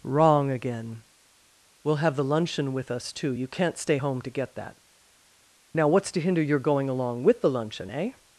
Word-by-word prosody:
"Wrong 150 -1 +5
again. 115 -3 -6 0.8
We'll 150 +1 +1
have 160 -1 +2
the 145 - 0
luncheon 150 -1 0
with 130 -1 -5
us, 120 0 -6
too 145 -5 -3
you 125 +1 -5
CAN'T 175 0 -1
stay 155 - +1
home 135 -2 -2
to - - -10
get - - -5
that. - - -12 1.0
Now 155 -2 +3
what's 195 +5 +4
to 180 - -1
hinder 175 -1 +2
your 145 -1 +2
going 140 -1 +1
along 125 -1 -3
WITH 240 0 +5
the - - +4
luncheon, 115 -4 -6
eh?" 180 - -4
140 Hz, 195 wpm, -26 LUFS, 130-155 Hz, 1.0 s, Wrong